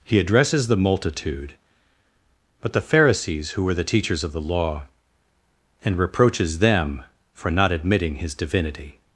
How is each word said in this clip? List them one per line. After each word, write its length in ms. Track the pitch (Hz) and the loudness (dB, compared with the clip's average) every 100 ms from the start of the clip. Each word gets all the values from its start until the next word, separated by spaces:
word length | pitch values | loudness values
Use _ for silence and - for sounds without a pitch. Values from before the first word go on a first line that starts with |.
He 160 | - 104 | 2 0
addresses 480 | 90 113 143 151 117 | 4 2 2 0 0
the 100 | 104 | 2
multitude, 760 | 95 95 85 78 - 69 71 - _ _ _ _ _ _ _ _ _ _ | 2 0 -2 -6 -8 -8 -12 -18 _ _ _ _ _ _ _ _ _ _
but 120 | 117 | -4
the 80 | 117 | -4
Pharisees, 680 | - 156 151 104 - 78 78 | 2 4 6 4 -2 -6 -6
who 120 | - | -2
were 100 | 92 | 0
the 100 | 90 | 0
teachers 400 | 85 110 - 82 | 0 0 0 -4
of 100 | 82 | -4
the 80 | 80 | -6
law, 420 | 78 87 82 76 71 _ _ _ _ _ _ _ _ _ | -4 -2 -2 -4 -12 _ _ _ _ _ _ _ _ _
and 140 | 113 90 | -2 0
reproaches 640 | 90 - 123 - 82 80 | -2 4 2 4 -2 2
them 440 | 110 101 76 67 - _ _ | 2 4 0 -6 -12 _ _
for 180 | - 90 | -8 -2
not 200 | 85 95 | 2 2
admitting 440 | 85 87 101 85 | 2 0 0 0
His 200 | 73 85 | -4 -8
Divinity. 680 | - 78 98 78 - 73 - _ | -6 -2 -2 -2 -8 -16 -20 _